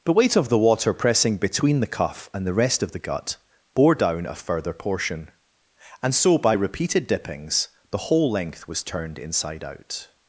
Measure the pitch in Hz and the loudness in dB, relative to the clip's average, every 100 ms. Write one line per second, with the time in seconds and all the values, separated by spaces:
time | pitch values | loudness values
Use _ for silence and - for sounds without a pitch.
0 | - 175 247 220 123 117 113 110 110 95 | 2 4 4 2 4 4 6 4 2 2
1 | 123 113 117 98 98 - 143 147 110 - | 2 4 2 0 -2 2 2 2 0 0
2 | 82 - - 98 92 92 127 - 87 - | -2 -2 -10 -4 0 2 2 0 -4 -6
3 | - 71 - - _ _ _ - 151 160 | -6 -6 -6 -12 _ _ _ 4 4 6
4 | 92 85 82 - - 85 82 80 104 95 | 2 0 -6 -10 -4 -4 -4 -6 -4 -4
5 | - 80 78 _ _ _ _ _ - - | -4 -8 -10 _ _ _ _ _ -20 -4
6 | 131 131 185 160 110 107 98 - 113 - | -2 2 2 4 4 2 -2 -4 -2 -2
7 | 110 95 - 71 76 - - _ _ 101 | -2 -4 -4 -12 -6 -6 -6 _ _ -8
8 | - 160 147 104 85 71 - 82 - 87 | 0 2 2 -2 -4 -10 -10 -10 -8 -8
9 | 80 73 73 82 78 80 71 - _ - | -8 -10 -6 -6 -6 -10 -12 -14 _ -14
10 | - _ | -14 _